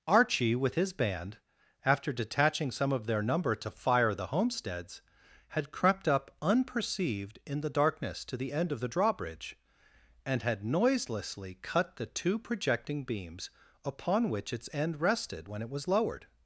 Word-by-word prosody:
Archie, 160 - +6
with 130 +1 0
his 185 +2 +1
band, 100 - -2 0.5
after 140 +2 +3
detaching 140 +5 +2
some 140 +4 0
of 125 -5 -1
their 110 -2 +1
number 125 +1 +2
to 110 0 -7
fire 120 -3 +3
the 95 -2 -6
homesteads, 180 - -2 0.5
had 155 -1 -3
crept 190 -1 +3
up 135 -2 +1
unperceived 185 - 0
in 145 +1 -3
the 155 0 -3
darkness 150 +2 +1
to 130 - -6
the 130 +2 -5
end 165 +2 0
of 135 - -3
the 125 - -2
drawbridge, 170 - -1 0.7
and 130 -3 -1
had 110 -3 -1
noiselessly 115 - 0
cut 175 - 0
the - - -5
two 185 +5 0
projecting 145 - -1
beams 95 -8 -7 0.3
upon 185 - +1
which 100 +4 -4
its 120 0 -6
end 155 +1 -2
rested 215 - 0
when 105 +2 -7
it 115 - -9
was 140 0 -5
lowered. 205 +5 +1
140 Hz, 160 wpm, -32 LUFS, 115-175 Hz, 0.7 s, Archie